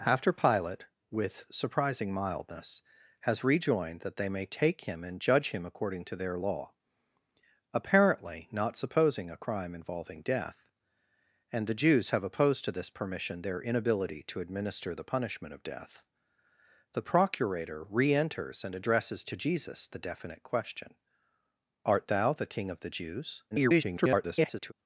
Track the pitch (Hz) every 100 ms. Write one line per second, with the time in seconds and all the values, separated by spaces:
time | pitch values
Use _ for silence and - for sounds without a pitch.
0 | - 123 - 175 139 107 85 95 - _
1 | _ 110 101 - - - 131 - 139 127
2 | 101 95 98 80 - 82 - - _ _
3 | _ _ - 110 127 156 156 107 82 90
4 | 98 - 98 98 98 - 156 - - 82
5 | 90 90 - 139 143 98 87 - 104 92
6 | 87 90 92 90 95 80 67 _ _ _
7 | _ _ _ _ _ _ _ 120 - 196
8 | 202 - 87 82 - 104 107 - 131 160
9 | 160 120 87 82 - 104 87 85 82 87
10 | 85 90 - 127 80 - _ _ _ _
11 | _ _ _ _ _ 120 107 110 156 139
12 | 95 110 92 - 143 131 - 92 - -
13 | 98 92 - 87 95 90 117 120 113 104
14 | 95 78 - 98 87 98 101 - 92 82
15 | 87 131 120 - 78 71 - 65 - -
16 | _ _ _ _ _ _ _ _ _ -
17 | - 170 190 - 113 90 80 78 95 107
18 | 139 143 156 - 69 - 101 92 110 113
19 | - 101 - 101 127 175 - - - -
20 | 90 82 87 80 - 123 - - - _
21 | _ _ _ _ _ _ _ _ - 101
22 | - 101 113 151 110 - 98 87 90 -
23 | 82 95 160 - _ - - 170 104 90
24 | 196 - 87 - 240 - - -